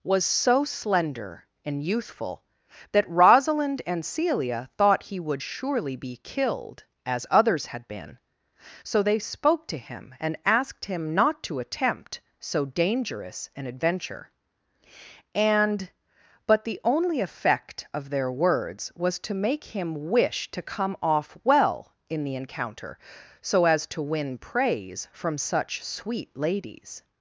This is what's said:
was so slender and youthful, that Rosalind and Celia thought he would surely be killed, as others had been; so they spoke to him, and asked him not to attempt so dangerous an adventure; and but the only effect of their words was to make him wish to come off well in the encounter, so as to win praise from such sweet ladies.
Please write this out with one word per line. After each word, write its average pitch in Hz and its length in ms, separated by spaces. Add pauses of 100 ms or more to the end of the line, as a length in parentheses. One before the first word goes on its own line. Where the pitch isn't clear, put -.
was 190 220
so - 380
slender 151 800 (180)
and 143 200
youthful, 156 600 (480)
that 208 180
Rosalind 269 760
and 170 200
Celia 131 720
thought 202 260
he 190 160
would 151 240
surely 220 540
be 127 280
killed, 175 600 (220)
as 123 240
others 196 380
had 120 200
been; 98 320 (640)
so - 200
they 208 160
spoke - 480
to 156 100
him, 120 420
and 156 260
asked 233 400
him 160 300
not 277 280
to 143 160
attempt 123 640 (180)
so 147 260
dangerous 170 920
an 135 120
adventure; 160 640 (1000)
and 208 580 (540)
but 214 200
the 220 180
only 311 380
effect - 720
of 139 160
their 135 220
words 123 640
was 175 240
to - 160
make 226 300
him 165 440
wish 196 420
to 180 100
come 190 420
off 156 400
well 220 500 (160)
in 156 140
the 139 120
encounter, 123 600 (440)
so 180 240
as 160 220
to - 140
win 143 360
praise 131 720
from 156 260
such - 460
sweet - 540
ladies. 151 680 (180)